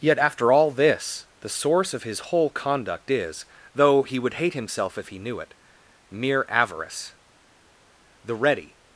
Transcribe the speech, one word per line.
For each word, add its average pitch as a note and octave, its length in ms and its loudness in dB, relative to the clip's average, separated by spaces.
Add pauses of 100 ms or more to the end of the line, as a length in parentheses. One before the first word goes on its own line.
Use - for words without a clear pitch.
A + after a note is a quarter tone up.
Yet, D3+ 160 4
after B2+ 340 2
all D3+ 200 6
this, C3 560 0 (140)
the - 140 -8
source F3 380 0
of B2+ 80 -8
his - 300 -8
whole E3 180 2
conduct C3 600 -4
is, F#2 340 -2 (300)
though C#3 260 6
he C3 160 -4
would A#2+ 160 -2
hate E3+ 220 -4
himself G#2+ 420 -6
if B2 120 -10
he G2 100 -14
knew G#2+ 200 -8
it, D#2+ 140 -14 (560)
mere C3 400 -2
avarice. F#2+ 640 -2 (1120)
The A2+ 120 -6
ready A2 420 -2 (180)